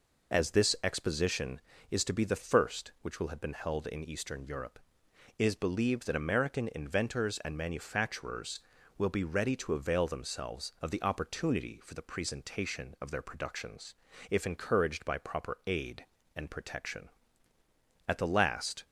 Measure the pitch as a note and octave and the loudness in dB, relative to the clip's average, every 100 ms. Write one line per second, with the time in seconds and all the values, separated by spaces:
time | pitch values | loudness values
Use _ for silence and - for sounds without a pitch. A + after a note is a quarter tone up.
0 | _ _ _ F2+ D#2+ G#2 G#2 - F#2 - | _ _ _ 2 6 6 6 4 0 0
1 | F#2+ D2+ F2+ - C2+ C2 _ - - G2+ | -2 2 2 2 -4 -6 _ -20 -2 0
2 | - G2+ G#2 G2+ - A#2+ - - - - | 2 2 2 0 6 6 6 -2 -10 -10
3 | E2 - D#2 D2 D#2 C#2+ E2 D#2 D2 D#2 | -10 -4 -4 -4 -6 -4 -2 -2 -2 -6
4 | D#2 D2 - C#2+ C2+ C#2+ B1 - - _ | -6 -8 -6 -8 -6 -6 -8 -14 -20 _
5 | _ _ - - A2 G2+ F#2+ F#2+ A#2+ B2 | _ _ -20 2 2 4 0 2 2 2
6 | - D#2 D2+ A2 C#3 - A2+ - C#2+ F#2+ | 0 0 4 2 2 -2 -4 -4 0 2
7 | A2+ B2 G#2+ - D#2 D2+ E2 D#2+ - G#2+ | 2 0 0 -2 -4 -2 -2 -4 -2 -2
8 | A2 - B1 A#1+ - - _ - - - | -2 -4 -6 -6 -8 -10 _ -20 -20 -2
9 | G2 G2+ E2+ F#2 A#2 C3 - D2+ C#2 F2 | 0 2 2 2 2 0 0 0 2 2
10 | E2+ C2+ B1 - B1+ B1 - - E2 G2+ | 2 0 -6 -6 -6 -6 -10 -6 -4 0
11 | G2 F#2+ A#2+ - E3 G#2 A#1+ A1+ - D#2+ | 0 0 -4 -2 0 0 -2 -12 -12 -12
12 | - - E2+ C#2+ - - F#2+ - - - | -8 -6 -4 -6 -6 -4 -4 -4 -10 -10
13 | C#2+ C#2+ - D2 - - - - - - | -6 -6 -6 -8 -8 -6 -10 -12 -16 -18
14 | _ - - G2+ F#2+ E2+ - G#2+ E2 D#2 | _ -20 -2 0 0 -6 2 4 4 0
15 | - C#2+ - D2+ - - - F2+ B1+ A#1+ | -4 -4 -2 -4 -4 -6 -2 -2 -2 -10
16 | - _ _ - D#2 - - - - - | -18 _ _ -8 -6 -8 -8 -8 -6 -10
17 | - _ _ _ _ _ _ _ _ _ | -12 _ _ _ _ _ _ _ _ _
18 | - F#2 F2+ G2 E2+ A#1 - - - | -2 0 4 6 6 4 -6 -8 -12